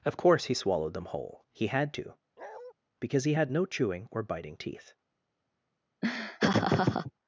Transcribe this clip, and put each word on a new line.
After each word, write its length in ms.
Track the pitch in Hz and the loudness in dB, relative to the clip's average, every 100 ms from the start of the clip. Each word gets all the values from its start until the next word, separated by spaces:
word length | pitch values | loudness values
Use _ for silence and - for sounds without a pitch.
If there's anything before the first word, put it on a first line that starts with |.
Of 140 | 147 - | -2 4
course 280 | 180 160 | 6 6
he 80 | - | 2
swallowed 400 | 123 98 87 78 | 0 2 0 0
them 120 | 90 | -6
whole. 400 | 87 73 - - _ | -8 -8 -8 -14 _
He 140 | - 110 | -4 -2
had 260 | 131 147 | 0 -2
to, 180 | - - - _ - - - - - _ _ | -4 -12 -16 _ -18 -16 -16 -18 -20 _ _
because 260 | 117 139 | -2 0
he 100 | 139 | 2
had 180 | 151 143 | 2 2
no 160 | 147 190 | 0 -2
chewing 420 | - 117 90 117 | 0 0 0 -6
or 120 | 113 | -6
biting 340 | 110 82 78 76 | -4 -6 -8 -10
teeth. 380 | - - - _ _ _ _ _ _ _ _ _ _ _ 233 247 220 - - - - - - - - _ | -10 -10 -18 _ _ _ _ _ _ _ _ _ _ _ -4 -4 -10 0 4 4 4 4 4 2 -6 _